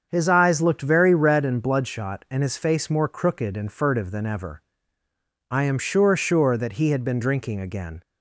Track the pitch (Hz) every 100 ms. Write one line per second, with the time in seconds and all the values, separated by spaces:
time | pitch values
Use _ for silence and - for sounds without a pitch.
0 | _ 175 165 180 175 156 170 156 139 165
1 | 185 175 151 151 139 123 120 135 127 -
2 | 98 98 _ 135 139 - 160 160 - 156
3 | 151 - 175 - 107 101 104 - 147 123
4 | 92 104 110 104 87 71 _ _ _ _
5 | _ _ _ _ _ 127 143 135 - 190
6 | 202 185 - 170 139 120 120 95 156 139
7 | 123 123 120 139 120 104 95 101 85 82
8 | _ _